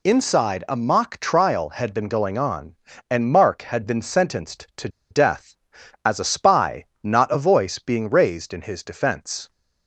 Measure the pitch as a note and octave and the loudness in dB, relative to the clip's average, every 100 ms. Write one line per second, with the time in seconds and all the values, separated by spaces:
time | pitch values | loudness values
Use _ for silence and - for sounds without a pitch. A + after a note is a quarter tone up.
0 | F#3 B3+ - E3 A2 F#2 - B2 A#2 F#3+ | 2 2 2 0 0 -4 -4 -4 2 0
1 | A#3+ - - E3 F#3+ G#2 D2+ - A#2 G2+ | 0 -8 0 2 2 0 -4 -6 -6 -4
2 | G#2 A2+ G2+ G#2 C#3+ E2 D#2 _ _ - | -4 -2 -2 -2 -4 -6 -10 _ _ -20
3 | _ B2 A#2+ E3+ D3+ - - A#2+ G#2 A2+ | _ -2 4 6 6 2 -6 -6 -2 -6
4 | - F#3 F3+ A2 F2 - - - A2+ _ | 0 0 0 -4 -10 -16 -18 -12 -12 _
5 | _ - C3+ D2+ _ _ _ - - _ | _ 2 2 2 _ _ _ -20 -20 _
6 | A2 G2 F2+ - F#3+ F3 E2+ B1 - _ | -4 -2 -4 2 4 4 0 -6 -18 _
7 | G#2 A2+ B2+ C#3+ D#3 F3 F#2+ - - A#2 | 0 2 2 2 2 2 2 -6 -4 -2
8 | A2 D3+ C3+ E2+ - F2+ F#2+ F#2 - - | 2 2 2 -2 -10 -12 -10 -12 -12 -4
9 | C#3 E2+ - - - _ _ _ | -4 -4 -8 -12 -12 _ _ _